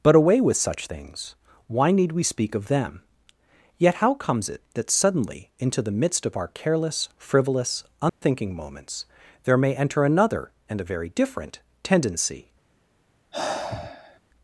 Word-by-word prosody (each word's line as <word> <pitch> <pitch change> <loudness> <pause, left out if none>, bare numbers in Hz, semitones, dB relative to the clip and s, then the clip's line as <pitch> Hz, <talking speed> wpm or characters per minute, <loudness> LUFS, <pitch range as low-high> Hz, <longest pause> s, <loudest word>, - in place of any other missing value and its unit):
But 150 +1 +9
away 180 +10 +8
with - - +4
such - - -1
things! 70 0 -11 0.3
Why 135 +9 +3
need 185 -3 +3
we 170 0 0
speak 110 -7 -1
of 105 -2 -4
them? 140 -4 -1 0.8
Yet 175 0 +5
how 225 +7 +3
comes 120 - -2
it - - -11
that - - -3
suddenly 175 - +2
into 130 +1 0
the 110 -4 -5
midst 170 - +1
of - - -3
our - - -4
careless, 160 0 -1
frivolous, 135 -2 +1 0.2
unthinking 135 - -1
moments 70 -3 -10 0.4
there 125 0 +4
may 135 +1 +3
enter 140 +2 +1
another, 180 +10 +3 0.2
and 105 -2 -5
a - - -8
very 85 0 -6
different, 265 - -3 0.2
tendency? 175 - +1
140 Hz, 145 wpm, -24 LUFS, 110-175 Hz, 0.8 s, But